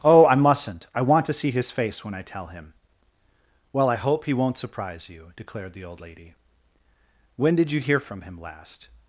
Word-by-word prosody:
"Oh, 160 +2 +9
I 130 - +5
mustn't! 140 -10 +1
I 120 - -3
want 150 +5 +4
to 150 - -3
see 145 -1 -1
his 125 0 -3
face 110 -6 -5
when 105 - -9
I 95 - -10
tell 95 -1 -13
him." 85 -2 -19 1.0
"Well, 135 -1 +2
I 120 - +1
hope 140 +6 -2
he 145 - -1
won't 130 0 -1
surprise 95 -8 -10
you," 85 -1 -21
declared 100 -4 -14
the 95 - -17
old 85 0 -16
lady. 85 0 -21 1.0
"When 155 +6 +2
did 165 -3 +1
you 150 - -1
hear 140 0 +1
from 100 -8 -14
him 85 -1 -17
last?" 80 -5 -16
115 Hz, 205 wpm, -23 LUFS, 85-145 Hz, 1.0 s, Oh